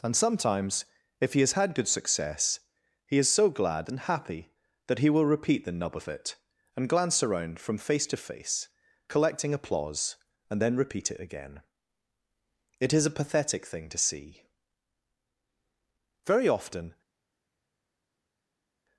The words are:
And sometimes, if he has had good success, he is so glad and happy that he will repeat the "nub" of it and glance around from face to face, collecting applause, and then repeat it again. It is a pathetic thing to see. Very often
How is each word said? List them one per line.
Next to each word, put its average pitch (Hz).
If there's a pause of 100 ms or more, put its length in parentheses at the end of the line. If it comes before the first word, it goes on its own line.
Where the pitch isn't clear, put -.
And 117
sometimes, 104 (340)
if 131
he 143
has 131
had 190
good 113
success, - (460)
he 139
is 139
so 208
glad 82
and 131
happy 95 (380)
that 120
he 147
will 156
repeat 151
the 92
"nub" 85
of 78
it - (380)
and 127
glance 175
around 85
from 110
face 147
to -
face, - (400)
collecting 147
applause, 76 (340)
and 104
then 117
repeat 131
it -
again. 69 (1160)
It 131
is 151
a 151
pathetic 143
thing 80
to -
see. - (1800)
Very 214
often 90 (2000)